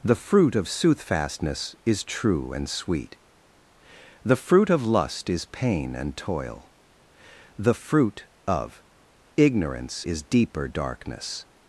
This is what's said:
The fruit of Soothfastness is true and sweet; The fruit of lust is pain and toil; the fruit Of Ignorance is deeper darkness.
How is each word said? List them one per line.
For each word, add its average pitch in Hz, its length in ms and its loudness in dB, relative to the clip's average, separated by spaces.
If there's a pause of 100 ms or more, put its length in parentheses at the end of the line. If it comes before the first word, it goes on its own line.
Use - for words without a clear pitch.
The 123 120 4
fruit 175 400 4
of 95 120 0
Soothfastness - 1080 -2 (100)
is 107 180 0
true 71 500 -2
and 71 140 -4
sweet; - 500 -6 (1040)
The 117 120 4
fruit 185 360 4
of 156 120 2
lust 107 460 0
is 87 160 -2
pain 78 500 -2
and 67 220 -6
toil; 65 540 -8 (880)
the 113 180 2
fruit - 520 0 (200)
Of 76 360 -4 (540)
Ignorance 80 680 0
is 80 200 -6
deeper 82 460 0
darkness. 65 800 -8 (220)